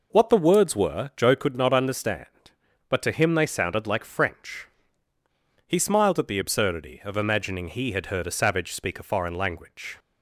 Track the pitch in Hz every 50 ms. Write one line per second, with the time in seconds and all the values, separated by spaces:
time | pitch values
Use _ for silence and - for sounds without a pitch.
0 | _ _ - 220 220 - 240 208 151 160 190 214 202 156 - 107 92 78 71 92
1 | 131 139 _ - 120 120 135 - - 147 123 127 127 127 131 131 131 131 127 -
2 | - 113 95 - - - _ _ _ - _ _ _ _ _ _ _ _ 131 -
3 | - 120 104 - 160 170 165 160 156 - - - 92 87 92 110 107 104 101 113
4 | - - - - 151 113 - _ - - - - - _ _ _ _ _ _ _
5 | _ _ _ _ _ _ _ _ _ _ _ _ _ _ - 180 - - 202 214
6 | 208 196 170 - - - 101 98 92 - - - 107 95 85 80 - - 67 -
7 | - 101 98 104 104 107 107 107 101 101 95 90 87 82 80 110 135 123 92 98
8 | 90 - 98 92 82 87 - - - 107 92 92 85 - - - - 98 - -
9 | - - 110 98 87 87 85 87 98 92 85 80 - - _ - - - - -
10 | _ _ _ _